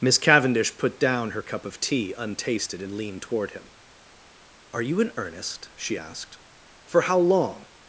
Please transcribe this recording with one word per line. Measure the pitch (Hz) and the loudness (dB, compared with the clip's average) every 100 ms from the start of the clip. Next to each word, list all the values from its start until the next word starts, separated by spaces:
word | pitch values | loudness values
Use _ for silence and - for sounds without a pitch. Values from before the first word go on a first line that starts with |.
Miss | 127 - | 4 4
Cavendish | - 151 127 117 107 - | 8 6 6 2 0 0
put | 131 - | -4 2
down | 131 123 113 | 0 0 -4
her | 104 | -6
cup | - 110 | -6 -8
of | 104 - | -8 -8
tea | - 135 95 98 | -2 -2 -2 -6
untasted | 110 98 - 110 - 90 | -6 -6 -4 -2 -4 -8
and | 98 | -8
leaned | 101 107 95 | -8 -8 -10
toward | - 117 98 | -4 -2 -2
him | 95 - - - - - - - - - - - | -8 -18 -20 -20 -20 -20 -20 -20 -20 -20 -20 -10
"Are | 117 | -6
you | 120 175 | -2 0
in | 226 | 0
earnest?" | - 92 82 - - - | -2 -8 -8 -10 -12 -16
she | - - | -12 -6
asked. | 95 80 85 - - - - - - - | -6 -6 -14 -16 -18 -20 -20 -20 -20 2
"For | 170 | 2
how | 156 185 | 4 4
long?" | 175 190 120 - - - | 4 4 2 -4 -18 -20